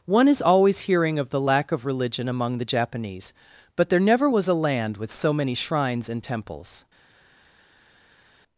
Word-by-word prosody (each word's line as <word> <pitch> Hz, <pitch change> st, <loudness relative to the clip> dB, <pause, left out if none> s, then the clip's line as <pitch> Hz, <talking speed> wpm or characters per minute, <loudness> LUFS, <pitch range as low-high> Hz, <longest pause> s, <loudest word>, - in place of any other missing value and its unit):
One 230 Hz, +8 st, +5 dB
is 285 Hz, -2 st, +3 dB
always 195 Hz, +1 st, +4 dB
hearing 165 Hz, -4 st, +2 dB
of 135 Hz, -3 st, -4 dB
the 140 Hz, -, -2 dB
lack 135 Hz, +3 st, +1 dB
of 155 Hz, -6 st, -3 dB
religion 125 Hz, -3 st, -3 dB
among 125 Hz, -1 st, -3 dB
the 125 Hz, -, -5 dB
Japanese, 115 Hz, -5 st, -4 dB, 0.4 s
but 175 Hz, -, +1 dB
there 180 Hz, -, +4 dB
never 235 Hz, +9 st, +4 dB
was 210 Hz, -7 st, +1 dB
a 180 Hz, -, +2 dB
land 125 Hz, -10 st, -2 dB
with 110 Hz, +1 st, -9 dB
so 155 Hz, -2 st, -1 dB
many 140 Hz, -4 st, -2 dB
shrines 125 Hz, -4 st, -2 dB
and 115 Hz, -1 st, -7 dB
temples. 110 Hz, -, -10 dB
135 Hz, 170 wpm, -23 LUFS, 120-175 Hz, 0.4 s, One